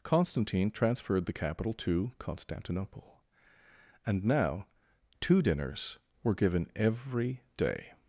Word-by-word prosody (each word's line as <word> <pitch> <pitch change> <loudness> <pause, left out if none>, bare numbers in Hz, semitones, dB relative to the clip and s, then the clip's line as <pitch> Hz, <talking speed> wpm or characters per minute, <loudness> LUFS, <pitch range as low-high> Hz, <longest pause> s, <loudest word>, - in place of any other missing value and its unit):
Constantine 110 - +3
transferred 115 -6 +1
the - - -3
capital 80 +8 -3
to 95 +2 -1
Constantinople; 95 +4 -7 0.8
and 100 -2 0
now 115 -6 +3 0.5
two 180 +2 +6
dinners 70 - -1 0.3
were 115 -3 +3
given 90 -3 +1
every 120 +2 0
day. - - -1
110 Hz, 105 wpm, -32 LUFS, 95-120 Hz, 0.8 s, two